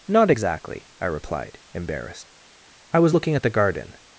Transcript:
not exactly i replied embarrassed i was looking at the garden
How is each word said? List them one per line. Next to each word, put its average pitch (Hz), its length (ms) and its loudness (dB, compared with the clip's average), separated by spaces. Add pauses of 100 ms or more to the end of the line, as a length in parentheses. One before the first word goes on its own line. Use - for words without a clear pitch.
not 208 240 4
exactly 101 600 -2 (120)
i 92 60 -4
replied 76 520 -6 (160)
embarrassed 78 540 -10 (640)
i 165 60 4
was 170 160 6
looking 160 240 2
at 135 80 0
the 117 80 2
garden 101 460 0 (220)